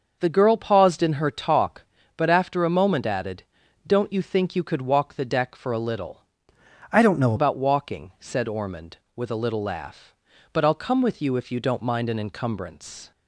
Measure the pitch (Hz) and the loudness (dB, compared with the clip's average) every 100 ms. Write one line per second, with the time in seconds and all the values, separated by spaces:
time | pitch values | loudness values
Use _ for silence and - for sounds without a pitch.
0 | _ _ 175 185 208 226 - 196 190 156 | _ _ 0 4 4 2 4 6 6 4
1 | 165 143 151 - - 147 98 - _ _ | 0 0 -2 -4 0 2 2 -4 _ _
2 | _ - 165 175 180 180 170 180 202 156 | _ -4 2 2 2 -2 0 2 2 0
3 | 110 98 92 92 _ _ _ _ - 202 | -2 -4 -6 -12 _ _ _ _ 0 2
4 | 208 196 - 190 185 180 165 147 127 143 | 2 -4 -2 -2 -2 -4 -4 -6 0 0
5 | 143 - 127 127 127 - 131 113 117 113 | 0 -8 -4 -2 -2 -6 -6 -4 -4 -6
6 | 82 - _ _ _ _ _ _ - - | -8 -14 _ _ _ _ _ _ 0 4
7 | 226 160 127 110 147 131 135 143 - 85 | 4 4 2 2 0 0 0 0 -2 -12
8 | 90 _ - 131 117 107 101 85 82 - | -12 _ -6 -4 -2 -4 -6 -8 -14 -20
9 | _ - 120 113 117 110 101 87 71 - | _ -10 -6 -4 -2 -2 -4 -8 -10 -18
10 | - _ _ _ _ 165 151 156 - 262 | -20 _ _ _ _ 0 2 0 0 0
11 | 247 - 143 127 - 123 131 120 123 117 | 0 0 -2 -2 -4 -4 -4 -4 -4 -2
12 | 117 110 107 - 120 101 87 85 - - | -2 -4 -6 -6 -6 -6 -8 -14 -20 -20
13 | - _ | -20 _